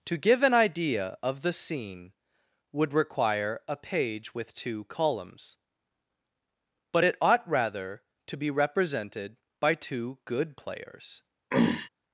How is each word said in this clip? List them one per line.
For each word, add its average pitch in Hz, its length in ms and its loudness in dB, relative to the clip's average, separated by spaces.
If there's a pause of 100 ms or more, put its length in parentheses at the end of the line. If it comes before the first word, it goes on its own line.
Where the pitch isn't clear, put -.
To 170 120 -2
give 240 260 6
an 262 100 6
idea 156 680 2
of 135 200 -2
the 175 120 0
scene, 98 600 -6 (580)
would 147 220 0
require 110 720 0
a 147 100 -4
page 113 560 -4
with 117 220 -8
two 107 300 -6
columns; 110 720 -4 (1300)
but 170 140 4
it 180 160 2
ought 226 260 4
rather 104 560 -2 (260)
to 143 100 -8
be 147 120 -2
represented 135 840 -2 (240)
by 156 140 2
two 127 500 -6
good 139 320 -4
players. - 680 -14 (920)